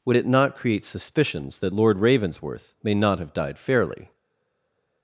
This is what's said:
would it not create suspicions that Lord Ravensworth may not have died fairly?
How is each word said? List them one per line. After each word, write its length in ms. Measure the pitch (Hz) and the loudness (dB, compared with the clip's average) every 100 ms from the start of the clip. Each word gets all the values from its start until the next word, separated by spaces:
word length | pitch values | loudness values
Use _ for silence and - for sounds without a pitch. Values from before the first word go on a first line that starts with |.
would 120 | - 120 | 2 0
it 100 | 110 | 4
not 300 | 131 135 - | 2 2 -2
create 280 | 123 104 | -2 -2
suspicions 720 | - - - - 143 82 69 - | -4 -12 -4 -2 -2 -4 -10 -6
that 160 | - | -4
Lord 240 | 98 110 95 | 2 2 4
Ravensworth 760 | 113 131 95 - 76 58 _ _ | 4 4 0 -6 -10 -12 _ _
may 120 | 110 | -2
not 260 | 104 104 95 | 2 2 0
have 140 | 78 | -4
died 240 | - 71 71 | -6 -6 -6
fairly? 540 | - 127 82 50 - _ _ _ _ _ _ _ _ _ | 0 0 0 -6 -16 _ _ _ _ _ _ _ _ _